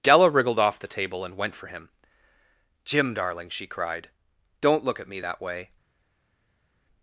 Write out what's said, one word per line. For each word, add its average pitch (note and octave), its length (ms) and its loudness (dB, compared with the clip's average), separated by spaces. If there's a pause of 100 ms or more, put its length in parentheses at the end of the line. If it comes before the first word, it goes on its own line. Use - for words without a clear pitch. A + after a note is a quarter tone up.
Della D#3+ 280 8
wriggled B2 260 2
off G#2 220 2
the - 80 -14
table F#2 360 -6
and F#2 140 -12
went G2+ 160 -4
for - 140 -18
him. E2 240 -16 (920)
"Jim, C#3 280 0
darling," F2 360 -6
she F#2+ 180 -12
cried, E2+ 420 -8 (500)
"don't D3+ 240 2
look B2+ 160 -2
at - 80 -14
me F#2+ 140 -12
that F2 220 -8
way. F2+ 300 -10 (1300)